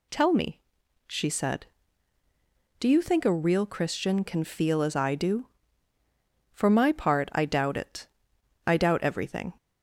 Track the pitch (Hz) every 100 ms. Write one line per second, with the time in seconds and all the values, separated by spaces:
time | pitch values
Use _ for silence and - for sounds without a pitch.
0 | _ - 302 320 - - _ _ _ _
1 | _ - 151 - 139 - - _ _ _
2 | _ _ _ _ _ _ _ _ 240 302
3 | 339 349 240 170 165 185 208 - 165 -
4 | 190 190 190 165 156 - 160 156 151 147
5 | 135 143 175 220 254 _ _ _ _ _
6 | _ _ _ _ _ - 208 214 277 302
7 | 156 143 139 - 151 143 139 - - -
8 | - _ _ _ _ _ - 170 170 165
9 | 147 - - - - - _ _